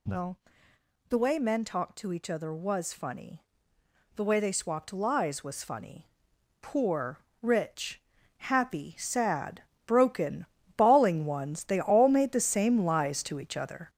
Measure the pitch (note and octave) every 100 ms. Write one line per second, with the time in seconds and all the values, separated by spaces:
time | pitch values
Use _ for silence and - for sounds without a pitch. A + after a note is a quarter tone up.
0 | - F#3+ F3+ F3+ _ _ _ _ _ _
1 | _ A#3+ B3 D#4 A3+ A3+ A3 F3+ E3+ -
2 | G3+ F3 - D#3+ D#3+ D#3+ F#3+ G3 E3+ -
3 | C#3 - - D#3+ _ _ _ _ _ _
4 | _ - G#3 G#3+ G#3 F#3+ - D#3 - F#3+
5 | G#3+ C#4+ E3 C#3 C#3+ - - A2 - -
6 | _ _ _ _ _ _ - C#4+ A3+ D#3
7 | B2 C#3 _ _ A3+ A#3 - - - -
8 | _ _ _ _ - C4 B3 D3+ C#3+ -
9 | - B3+ A3 D3+ - F3+ _ _ - A#3+
10 | B3+ - D3 C#3+ F3 _ _ - A3 C#4+
11 | A3 E3 D3 C#3+ C#3 D#3 - F#3+ - G#3+
12 | C4 C4+ C4+ B3 - G#3 A3 A#3+ F3 D#3+
13 | C#3+ C#3 - D3 C#3 C#3+ C3+ C#3+ E3+